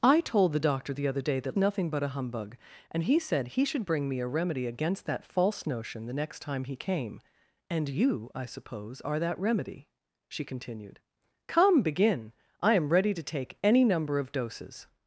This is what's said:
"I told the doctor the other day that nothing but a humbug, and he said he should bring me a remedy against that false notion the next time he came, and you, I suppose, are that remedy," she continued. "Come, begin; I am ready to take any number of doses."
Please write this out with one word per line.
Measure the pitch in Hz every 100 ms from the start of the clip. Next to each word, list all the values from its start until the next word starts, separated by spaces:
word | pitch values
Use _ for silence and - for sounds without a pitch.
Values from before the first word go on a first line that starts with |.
"I | 247 320
told | - 214 185
the | 147
doctor | 151 135 -
the | 139 139
other | 131
day | 135 135
that | 131 196
nothing | 196 202 170
but | 147
a | 143
humbug, | 135 123 113 104 120 - - _
and | 170
he | 165 311
said | - 151 120
he | -
should | 277 277
bring | 185 156 139
me | 131
a | 123
remedy | 147 180 135 123
against | 120 156 190 -
that | 131
false | - - 185 -
notion | - 120 110 113 113
the |
next | 135 151 -
time | - 135
he | 127
came, | 139 - 180 117 98 _ _ _ _ _
and | 170 143
you, | 135 262 135 113
I | 135 123
suppose, | - - 110 104 131
are | - 151
that | 165 -
remedy," | 202 220 117 - - _ _ _ _
she | -
continued. | - 127 - 113 101 - _ _ _ _ -
"Come, | - 392 339
begin; | 160 143 214 147 110 _ _ _
I | 190
am | 214 147
ready | 175 202
to | 165
take | 147 147 131 -
any | 202 247
number | 247 175 147 143
of | 131
doses." | 143 117 - - - - _